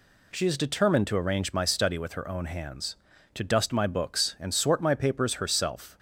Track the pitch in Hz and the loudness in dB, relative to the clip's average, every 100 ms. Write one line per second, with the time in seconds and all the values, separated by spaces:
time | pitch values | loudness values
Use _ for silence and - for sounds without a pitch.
0 | _ _ _ - 185 143 147 - 202 147 | _ _ _ -2 0 2 -2 2 4 6
1 | 101 101 90 98 92 92 90 - 98 85 | 4 0 2 0 0 0 0 2 0 0
2 | 82 - - 92 85 87 76 67 - - | -4 -8 -6 -6 -6 -6 -8 -8 -10 -12
3 | _ - _ - 95 110 - 117 104 90 | _ -20 _ -8 2 2 4 0 2 0
4 | 80 - - - 95 - 139 170 156 143 | -2 -2 -2 -4 -4 0 2 2 2 2
5 | 135 127 127 - 90 - 85 60 - - | 0 0 -2 -2 -2 0 -2 -4 -16 -20